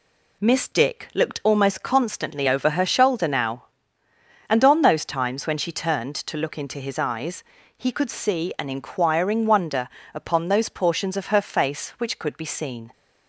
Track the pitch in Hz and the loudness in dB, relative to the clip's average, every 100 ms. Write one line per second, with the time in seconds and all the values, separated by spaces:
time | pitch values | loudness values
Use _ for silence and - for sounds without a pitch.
0 | _ _ _ _ 208 262 - - 139 - | _ _ _ _ 2 2 2 2 2 0
1 | - - - - 220 208 202 - - 269 | -8 0 0 0 0 4 2 0 0 0
2 | 226 - 139 143 135 135 156 156 185 - | 0 -4 -6 -2 0 2 0 0 0 4
3 | 262 247 156 135 113 120 _ _ _ _ | 2 2 0 0 -2 -4 _ _ _ _
4 | _ _ _ _ _ 220 262 311 269 156 | _ _ _ _ _ 6 6 8 6 4
5 | - 135 123 131 - 151 - - 165 139 | -2 -2 -2 -2 -4 -4 -4 -4 -2 -2
6 | 123 147 - 156 151 - 143 143 135 135 | -2 -8 -8 -6 -6 -6 -8 -6 -6 -2
7 | 139 113 143 - _ _ _ _ - - | -2 -2 -6 -8 _ _ _ _ -6 -2
8 | 269 - - 170 175 - 143 135 - - | -4 -2 -2 0 -2 -4 -6 -8 -8 0
9 | 165 160 190 220 220 208 165 143 123 - | 2 2 0 0 2 2 2 -4 -4 -12
10 | - - - 165 170 202 226 - 175 160 | -14 -12 -2 -2 2 0 0 0 0 0
11 | 190 196 - 208 - - 139 147 - - | -2 -4 0 0 2 0 0 -2 -12 -8
12 | 233 - 156 - 156 - 143 120 113 _ | -6 -4 -6 -6 -10 -6 -6 -8 -12 _
13 | _ _ | _ _